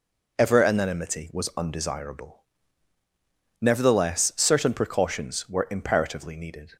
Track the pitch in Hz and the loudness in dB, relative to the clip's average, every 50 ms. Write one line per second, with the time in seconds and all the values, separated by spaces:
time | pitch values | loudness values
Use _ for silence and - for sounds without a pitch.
0 | _ _ _ _ _ _ _ - 117 - 117 120 98 98 107 104 98 95 90 85 | _ _ _ _ _ _ _ 0 2 6 6 6 6 4 2 2 0 0 -2 -4
1 | 82 - - 80 80 85 - 90 87 - _ - 85 82 78 80 78 80 69 73 | -6 -6 -8 -10 -10 -8 -6 -6 -6 -4 _ -4 -4 -4 -4 -4 -4 -4 -6 -6
2 | 71 73 69 65 65 73 - _ _ _ _ _ _ _ _ _ _ _ _ _ | -8 -12 -12 -14 -16 -18 -20 _ _ _ _ _ _ _ _ _ _ _ _ _
3 | _ _ _ _ _ _ _ _ _ _ _ _ 113 120 117 117 127 131 117 101 | _ _ _ _ _ _ _ _ _ _ _ _ 2 2 2 6 4 6 6 6
4 | 87 85 85 - - - - - - - 156 143 - 131 117 - 110 - - - | 2 0 0 -2 -2 -2 -2 -2 2 2 2 2 2 0 0 0 -4 -2 0 0
5 | 92 85 - - 76 64 64 - - - 90 90 - - 101 95 - - 110 87 | 0 0 -2 -8 -8 -8 -10 -10 -10 -4 -4 -4 -4 -2 -6 -8 -2 2 2 2
6 | 78 - - 78 71 80 80 80 82 82 78 73 76 80 - | 2 0 -6 -12 -12 -12 -12 -10 -10 -12 -12 -14 -18 -18 -20